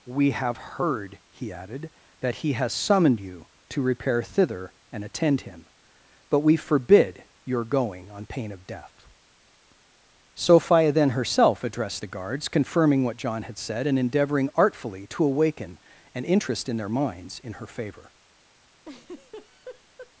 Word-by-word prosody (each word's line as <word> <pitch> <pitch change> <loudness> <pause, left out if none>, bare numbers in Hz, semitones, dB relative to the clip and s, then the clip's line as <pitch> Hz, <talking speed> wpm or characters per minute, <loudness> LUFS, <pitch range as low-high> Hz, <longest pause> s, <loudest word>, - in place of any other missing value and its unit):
"We 140 +3 +1
have 120 0 -3
heard," 130 - -5
he - - -11
added, 115 - -12 0.3
"that 125 -4 -3
he 150 -3 -2
has 125 -2 -2
summoned 165 - +3
you 90 -4 -14 0.2
to 140 - -3
repair 125 -1 -1
thither 105 - -1 0.2
and 105 -3 -8
attend 140 +5 -1
him, 85 -3 -17 0.6
but 145 - +3
we 155 +2 +5
forbid 150 +3 +4 0.2
your 125 -2 -3
going 110 -8 -3
on 105 0 -14
pain 110 -4 -8
of 95 -2 -16
death." - - -16 1.3
Sophia 165 -2 +6
then 150 -3 +4
herself 125 -1 +2
addressed - - -5
the - - -9
Guards, 125 +11 -6
confirming 145 -3 +2
what 120 -1 -4
John 110 -1 -5
had 115 -2 -14
said, 115 +6 -4
and 135 -2 +2
endeavoring 140 +2 0
artfully 100 - 0
to 165 - -1
awaken 140 - -1 0.3
an 125 0 -7
interest 185 -6 0
in 115 - -3
their 105 -3 -6
minds 135 +6 -4
in - - -12
her - - -14
favor. - - -12
130 Hz, 145 wpm, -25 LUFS, 110-145 Hz, 1.3 s, Sophia